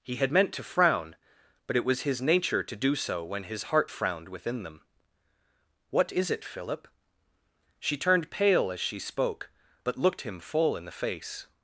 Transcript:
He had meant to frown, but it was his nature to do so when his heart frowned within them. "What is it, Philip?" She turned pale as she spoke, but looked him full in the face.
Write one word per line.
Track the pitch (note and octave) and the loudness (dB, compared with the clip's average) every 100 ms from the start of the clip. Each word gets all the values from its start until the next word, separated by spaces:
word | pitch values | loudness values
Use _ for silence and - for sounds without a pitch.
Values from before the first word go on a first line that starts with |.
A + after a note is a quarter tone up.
He | - | -6
had | B2 C3+ | 0 4
meant | E3 G3 | 4 2
to | - | -2
frown, | A2+ - F3 G#2 D#2+ E2 _ _ _ _ - | -2 4 4 4 -4 -14 _ _ _ _ 0
but | B2 | 2
it | |
was | A#2+ B2+ | 2 0
his | D3 A#2+ | 0 0
nature | C3 F3+ - G#2 | 2 2 2 -2
to | - G#2+ | -2 0
do | C3+ C#3+ | 0 0
so | - F2+ | -2 -4
when | E2+ G2 | -4 -6
his | F#2+ A2 | -6 -8
heart | - D#3 - | 0 0 0
frowned | - F#2+ E2 E2 | -2 -2 -2 -8
within | F2+ A#2 B2 | -6 -4 -4
them. | F2 D#2 _ _ _ _ _ _ _ _ _ _ _ | -6 -12 _ _ _ _ _ _ _ _ _ _ _
"What | C#3+ F3+ | 0 2
is | F3+ F3+ | 0 0
it, | B2+ - | -2 -4
Philip?" | F#2 F2+ D#3 - _ _ _ _ _ _ _ _ _ | -8 -6 -6 -8 _ _ _ _ _ _ _ _ _
She | - C#3+ | -6 0
turned | F3+ F3+ D#3 | 4 4 2
pale | - G3+ F3 G2 | 2 4 6 4
as | F2+ | -2
she | - G2+ | -4 -6
spoke, | - - B2 E2 - _ _ _ | -6 0 0 0 -10 _ _ _
but | - A#2+ | -4 2
looked | E3+ F3 | 2 2
him | A#2+ F2+ | -8 -10
full | - D#3 D#3+ F#2+ | -4 0 2 0
in | |
the | F2 | -8
face. | - A#2 F2 - - - _ | -4 -4 -4 -8 -12 -14 _